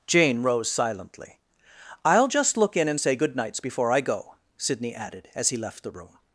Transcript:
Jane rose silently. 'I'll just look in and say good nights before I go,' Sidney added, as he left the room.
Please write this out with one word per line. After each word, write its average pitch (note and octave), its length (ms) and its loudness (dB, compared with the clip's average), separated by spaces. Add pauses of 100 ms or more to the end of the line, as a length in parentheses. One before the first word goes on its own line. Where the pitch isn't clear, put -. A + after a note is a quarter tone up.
Jane D3 340 4
rose A#2+ 300 0
silently. - 680 -6 (640)
'I'll G#3 240 6
just C#4 320 0
look G#3 200 2
in D#3 100 2
and D3 140 -2
say C#3 160 2
good C3 200 0
nights A#2+ 240 -6
before A#2+ 340 -2
I C#3 80 4
go,' A#2+ 360 -4 (220)
Sidney A#2+ 360 -4
added, G2 400 -12
as - 160 -2
he B2+ 80 -4
left G#2+ 260 -10
the G#2 80 -10
room. F2+ 260 -18 (160)